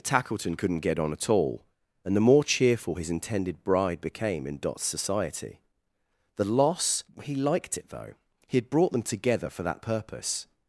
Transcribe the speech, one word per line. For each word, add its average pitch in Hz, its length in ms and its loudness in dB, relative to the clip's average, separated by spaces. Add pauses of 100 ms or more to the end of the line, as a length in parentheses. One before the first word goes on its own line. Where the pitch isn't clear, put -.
Tackleton 110 540 -2
couldn't 90 220 0
get 82 200 0
on 78 140 0
at - 160 -6
all; 76 360 2 (380)
and 95 120 0
the 104 60 6
more 131 220 8
cheerful 120 520 0
his 85 160 -6
intended 90 540 -4
Bride 92 380 2
became 80 440 -4
in 71 120 -8
Dot's - 260 -4
society, 82 760 -4 (760)
the 104 80 0
loss 139 600 0 (200)
he 143 120 -6
liked 143 420 -2
it, 87 140 -10
though 57 240 -12 (340)
he - 100 2
had 120 120 2
brought 165 220 4
them 117 120 0
together 107 460 0
for - 140 -8
that 85 200 -4
purpose. - 680 -6 (220)